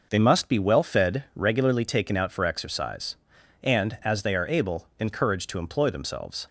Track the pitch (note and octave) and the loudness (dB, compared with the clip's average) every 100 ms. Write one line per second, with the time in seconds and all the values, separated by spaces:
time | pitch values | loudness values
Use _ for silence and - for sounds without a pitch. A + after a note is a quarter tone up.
0 | _ G#2+ A2+ F3 - A2+ F#2+ A#2+ E3+ A2 | _ 4 6 4 2 0 4 4 4 2
1 | F2+ A2+ - - G2 A2+ C3 B2 A#2 A2+ | 2 0 -8 -2 0 2 2 2 0 -2
2 | G2+ G2 F#2 - F2 - - - B1+ G1+ | 0 -2 -2 -2 -2 -2 -8 -6 -6 -8
3 | - - _ _ _ _ C3+ A#2 G2+ A#2+ | -12 -14 _ _ _ _ 0 0 0 -4
4 | A2 G#2+ G#2 F#2 F2 E3 F#2+ E2 - _ | -2 -2 0 0 0 0 0 -4 -8 _
5 | A2 - A#2+ F#2+ - F#2 E2+ - D3 D#2+ | -6 -2 -2 0 -4 -8 -6 0 -2 -2
6 | - - G1+ - - | -8 -8 -10 -12 -14